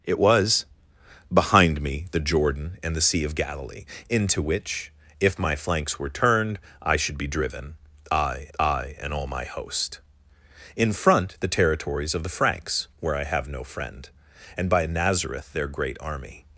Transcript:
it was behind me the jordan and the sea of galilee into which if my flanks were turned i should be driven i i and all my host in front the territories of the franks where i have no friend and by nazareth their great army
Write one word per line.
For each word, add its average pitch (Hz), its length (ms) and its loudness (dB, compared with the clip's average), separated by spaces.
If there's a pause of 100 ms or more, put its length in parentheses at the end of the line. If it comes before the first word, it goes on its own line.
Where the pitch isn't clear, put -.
it 90 140 0
was 104 480 4 (680)
behind 87 480 6
me 73 300 -4
the 85 80 -2
jordan 76 640 0
and 82 140 -4
the 80 60 -2
sea 80 220 0
of 76 120 -4
galilee 71 500 -8 (240)
into 104 320 2
which - 500 -4 (280)
if 98 180 4
my 80 180 0
flanks 78 440 -2
were 71 100 -4
turned 110 500 2 (220)
i 78 140 2
should 76 220 -2
be 71 100 -4
driven 69 480 -4 (360)
i 73 360 0 (120)
i 69 400 0
and 73 140 -6
all 71 140 -4
my 64 180 -6
host - 560 -8 (760)
in 113 180 2
front 101 480 4
the 95 80 -2
territories 80 680 0
of 82 80 -2
the 92 60 -4
franks - 580 -2 (120)
where 80 160 0
i 71 100 -2
have 71 220 -2
no 65 160 -8
friend - 460 -10 (480)
and 92 120 0
by 87 180 4
nazareth 82 640 -2
their 76 140 -2
great 71 340 -4
army 71 460 -10 (100)